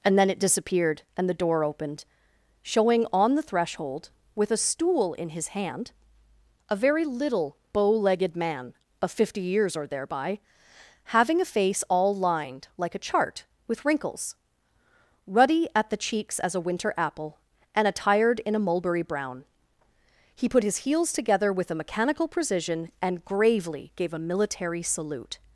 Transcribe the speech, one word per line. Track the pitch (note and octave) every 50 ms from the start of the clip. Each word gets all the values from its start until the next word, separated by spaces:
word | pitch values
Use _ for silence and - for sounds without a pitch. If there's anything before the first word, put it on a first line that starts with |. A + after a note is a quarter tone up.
| -
And | G3+ G3
then | G3 G3 F#3+
it | F#3 -
disappeared | G3 F#3 - F3+ - - F#3 F3+ E3+ D#3+ D#3 - _ _ _
and | - F#3 F3+
the | F3
door | E3 F3+ E3 E3 D#3+ D#3
opened, | D3+ D3 - D#3 D3 D3+ D3 - _ _ _ _ _ _ _ _ _ _ _
showing | _ - - A#3 G#3+ A#3 A#3 A#3 A3+ - -
on | F#3 G3+ A#3 C#4
the | D4+ D4+
threshold, | - G3+ F3 E3+ - - - D#3+ C#3 C3 E3 - - _ _ _ _ _
with | G#3+ G#3 -
a | A#3
stool | G#3 - - - - E4 F4+ F#4 C#4+ G3+ F3 C#3+
in | - E3+ E3
his | D#3 F3 D#3+ -
hand, | - G3 G3+ D#3+ B2+ D#3 B3 - _ _ _ _ _ _ _ _ _ _ _ _ _ _ _ _
a | G#3
very | G3 A#3 C#4 D4 D#4+ E4
little | D4+ B3 A#3+ D4 D4 A#3+ F#3+ D#3 C#3 - _ _ _ -
bow | G#3 G3+ G3+
legged | A3 A3+ G3+ G3 F#3 E3+ F#3+ F3+ D#3+
man | E3+ E3+ E3 D3+ C3 B2+ B2 - _ _ _ _ _
of | - F3+
fifty | - - A3 - - G#3
years | F#3 F3+ F#3 G#3+ G#3 F3+ -
or | E3 D3
thereby, | - C#3+ C3+ C3+ - D#3+ C#3 C3+ F3 G3+ - _ _ _ _ _ _ - - - - _ _ _
having | - - A3+ A#3+ C4+ E4 F4
a | F#4
face | - - G#3+ G3 F#3+ G3+ - - _
all | F3+ F3+ F#3 G3+ G3+
lined, | G3 F#3 F3 E3+ D#3+ D3 C3 B2+ C3+ - _ _
like | - F3 E3+ -
a | G3
chart, | - - - E4+ - - _ - - _ _ _ _
with | - A3+ - -
wrinkles, | C#4+ D#4 - - D3+ - - - - - _ _ _ _ _ _ _ _ _ _ _ _ _ _ _ _ _ _
ruddy | - F#3+ A3+ C4 C4 D#4+ E4 E4 - _
at | G#3+ G#3+ -
the | G#3+
cheeks | G#3 - - - G#3+ - - - -
as | - F3+ E3+
a | F#3
winter | D#3+ F3+ F3+ F3 - G#3+ -
apple, | - E3 D3 _ - D#3 D3+ - _ _ _ _ _ _ _ _
and | G#3+ G#3+
attired | G3+ F#3+ - - G3+ G3+ G#3 A3+ A#3 A#3+ A3 -
in | G#3+ G#3+
a | G#3+
mulberry | G#3 F#3+ E3+ F3+ F3 F3+ E3+ E3+ E3
brown. | - D#3+ C#3+ C#3 C3 B2+ B2+ - _ _ _ _ _ _ _ _ _ _ _ _ _ _ _ _ _ _
He | - B3+ A#3+
put | - B3+ G#3
his | G#3 F#3+
heels | - - C4+ D4 E4 E4+ -
together | - - A#3 A3 G3+ F#3 G#3 G3+
with | F#3+ F#3 F3 -
a | E3+
mechanical | D#3+ D#3 - - G#3+ A3+ C#4 D4+ - E4
precision | D#4 - F4 D#4+ - G3 F3 D#3+ F3 E3 E3 E3 E3 _ _
and | F3+ F#3 F3+ E3+ _
gravely | - G3 G3 A3 A3+ A#3 G#3 E3 E3+ D3+ C3+ B2+ - _
gave | - F3+ E3 E3
a | D#3+
military | D#3+ E3 F3 G3 G#3 G3+ - - F#3 E3+ E3+ E3+
salute. | E3 - - - D#3 D3 D3 B2 A2 _ - - _ _ _